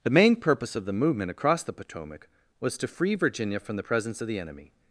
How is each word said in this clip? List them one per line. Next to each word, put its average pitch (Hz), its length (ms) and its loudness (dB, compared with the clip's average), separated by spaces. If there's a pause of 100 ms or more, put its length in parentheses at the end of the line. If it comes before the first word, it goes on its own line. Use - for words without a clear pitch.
The 113 60 0
main 202 260 8
purpose 147 400 0
of 104 100 -4
the 98 80 -2
movement 107 360 0
across 147 320 0
the 98 120 -8
Potomac 78 540 -12 (320)
was 123 180 -2
to 127 100 -4
free 185 260 -2
Virginia 113 480 0
from - 160 -8
the 98 60 -4
presence 113 420 -2
of 117 60 -6
the 110 120 -4
enemy. 73 340 -12 (180)